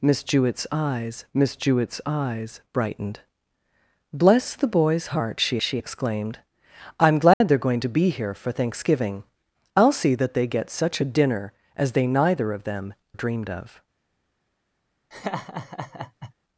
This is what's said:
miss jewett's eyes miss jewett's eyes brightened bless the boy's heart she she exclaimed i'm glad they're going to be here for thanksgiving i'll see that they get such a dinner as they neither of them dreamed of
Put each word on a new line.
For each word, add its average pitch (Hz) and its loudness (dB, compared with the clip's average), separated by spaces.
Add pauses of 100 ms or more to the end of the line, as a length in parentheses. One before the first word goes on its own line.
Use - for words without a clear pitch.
miss 139 2
jewett's 127 0
eyes 139 -4
miss 135 2
jewett's 123 0
eyes 127 -4 (120)
brightened 104 -4 (920)
bless 185 4
the 262 0
boy's 170 2
heart 123 -4
she - -2
she - -4
exclaimed 110 -6 (600)
i'm 156 6
glad 170 6
they're 143 6
going 120 0
to 131 -2
be 165 2
here 107 -6
for - -6
thanksgiving 120 -2 (500)
i'll 240 6
see 139 2
that 127 -2
they 123 2
get 117 -4
such - -4
a 156 2
dinner 120 0 (220)
as 135 -2
they 127 2
neither 135 0
of 101 -10
them 98 -6 (160)
dreamed 117 -6
of 90 -12 (2750)